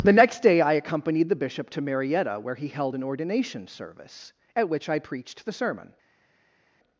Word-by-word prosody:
The 200 - +8
next 235 +2 +8
day 175 -8 +7
I 150 -1 +4
accompanied 160 +2 0
the 205 - +3
Bishop 135 -6 -6
to 155 - -5
Marietta 135 - -1
where 125 +4 -7
he 145 +3 -8
held 135 -1 -4
an 130 -1 -5
ordination 180 - -4
service - - -16 0.2
at 225 -5 +1
which 155 0 -3
I 155 -1 0
preached 135 -4 -11
the - - -6
sermon. - - -5
155 Hz, 180 wpm, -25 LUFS, 135-185 Hz, 0.2 s, The